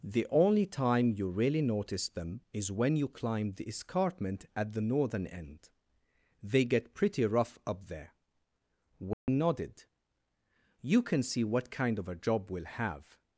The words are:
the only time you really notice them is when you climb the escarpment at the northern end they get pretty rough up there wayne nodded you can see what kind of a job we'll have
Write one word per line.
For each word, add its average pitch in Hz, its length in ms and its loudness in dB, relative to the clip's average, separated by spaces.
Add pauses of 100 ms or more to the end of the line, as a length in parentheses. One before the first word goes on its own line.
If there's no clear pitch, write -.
the 104 280 0
only 202 340 6
time 123 500 2
you 98 140 -2
really 127 320 2
notice 104 480 -2
them 87 320 -8 (120)
is 101 180 -4
when 120 240 2
you 143 120 0
climb 110 440 -2
the 101 180 -10
escarpment 117 760 -4 (100)
at 107 180 -2
the 110 80 -2
northern 113 460 0
end 78 440 -14 (680)
they 120 220 2
get - 320 0
pretty 202 300 2
rough 113 420 2
up 98 200 -6
there 82 260 -12 (880)
wayne 104 360 -2
nodded 139 500 -2 (920)
you 208 220 4
can 156 180 2
see 123 220 0
what 113 260 0
kind 117 300 0
of 90 80 -6
a 90 80 -4
job 104 340 0
we'll 90 140 -4
have 85 560 -6 (180)